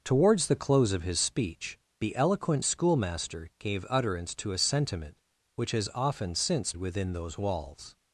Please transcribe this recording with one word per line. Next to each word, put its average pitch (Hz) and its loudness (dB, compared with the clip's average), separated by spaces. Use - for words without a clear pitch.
Towards 175 4
the 143 4
close 131 4
of 87 -2
his 85 -2
speech, - -4
the 107 -2
eloquent 156 2
schoolmaster 90 0
gave 101 -4
utterance 101 0
to 101 -4
a 90 -2
sentiment 92 -2
which 120 -2
has 110 0
often 123 -2
since 147 0
within 92 -2
those 85 -6
walls. 90 -4